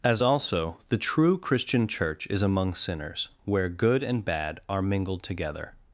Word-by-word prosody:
As 120 Hz, 0 st, +4 dB
also, 95 Hz, -, +2 dB
the 115 Hz, -, +2 dB
true 155 Hz, -, +4 dB
Christian 130 Hz, -8 st, +1 dB
Church 80 Hz, -7 st, -3 dB
is 100 Hz, 0 st, 0 dB
among 95 Hz, -2 st, +1 dB
sinners, 85 Hz, -3 st, -2 dB, 0.2 s
where 100 Hz, -2 st, +1 dB
good 115 Hz, +10 st, +2 dB
and 125 Hz, -5 st, -1 dB
bad 75 Hz, -2 st, -3 dB
are 100 Hz, 0 st, -2 dB
mingled 95 Hz, -1 st, -2 dB
together. 85 Hz, -5 st, -6 dB
100 Hz, 160 wpm, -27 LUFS, 85-120 Hz, 0.2 s, As